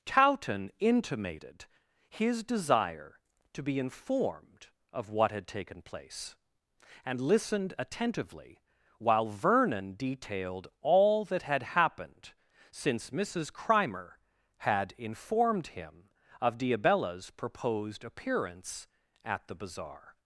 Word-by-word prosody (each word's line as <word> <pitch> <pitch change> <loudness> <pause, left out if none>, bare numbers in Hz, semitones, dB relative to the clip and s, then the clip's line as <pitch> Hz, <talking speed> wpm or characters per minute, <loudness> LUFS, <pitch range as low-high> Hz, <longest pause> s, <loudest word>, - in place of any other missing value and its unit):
Towton 145 - +4
intimated 105 - 0 0.4
his 230 +1 0
desire 150 - +1 0.3
to 155 - -8
be 140 -1 -1
informed 135 - -4 0.2
of 120 -5 -7
what 110 0 +3
had 100 -3 -8
taken - - -10
place, - - -11 0.7
and 125 -1 -3
listened 205 - +2
attentively 225 - -5 0.4
while 110 0 +4
Vernon 105 - +3
detailed 95 -7 -6
all 210 +3 +6
that 185 -2 -2
had 140 -2 0
happened - - 0 0.4
since 115 -4 -2
Missus 180 -7 -3
Crimer 175 - +1 0.4
had 100 -1 +1
informed 190 - 0
him 85 +3 -15 0.3
of 120 -1 +2
Diabella's 120 - +2
proposed 105 -1 -5
appearance 115 - -5 0.4
at - - -4
the - - -11
bazaar. - - -12
125 Hz, 105 wpm, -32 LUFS, -, 0.7 s, all